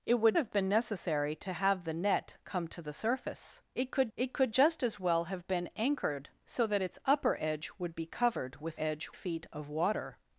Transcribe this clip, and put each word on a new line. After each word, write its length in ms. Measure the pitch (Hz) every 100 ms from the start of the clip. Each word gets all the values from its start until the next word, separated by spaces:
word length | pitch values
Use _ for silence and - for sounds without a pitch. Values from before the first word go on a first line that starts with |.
It 100 | -
would 220 | 240 220 320
have 140 | 254
been 160 | 208 190
necessary 680 | 208 - 196 - 151 147 156
to 180 | -
have 300 | 165 196 185
the 100 | 170
net 440 | 160 196 170 - -
come 240 | - 185 170
to 120 | -
the 120 | 151
surface. 680 | 147 220 254 - - - - _ -
It 160 | 254
could 200 | - 240 -
it 160 | 254
could 200 | - 254
just 300 | 240 302 330
as 160 | 240 -
well 260 | 180 170
have 220 | 170 185 -
been 220 | 180 180 -
anchored 520 | 247 285 165 147 - _
so 220 | - - 220
that 160 | 208
its 160 | 185 -
upper 320 | - 294 247 -
edge 300 | 156 156 - -
would 160 | 175
be 120 | 165 160
covered 540 | - 240 175 127 -
with 160 | 160 -
edge 300 | 156 156 -
feet 360 | - 180 165 -
of 160 | 151 147
water. 500 | 151 180 185 131 - _